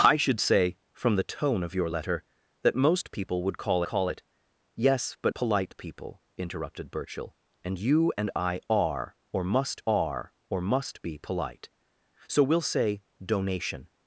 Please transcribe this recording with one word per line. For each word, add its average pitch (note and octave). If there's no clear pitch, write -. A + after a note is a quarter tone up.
"I C#3
should B2+
say, F#2
from A2+
the F#2+
tone B2+
of F2
your F2
letter, E2
that A#2+
most D#3
people F2+
would F#2
call F2+
call F#2+
it" -
"Yes, B2+
but A2+
polite G#2
people," C#2
interrupted D#2+
Burchill, C#2+
"and F#2+
you D#3
and G#2
I F2+
are D#2+
or F#2+
must A#2
are D#2+
or F#2
must A#2+
be D#2
polite. D#2
So -
we'll D#3
say A2
donation. F#2+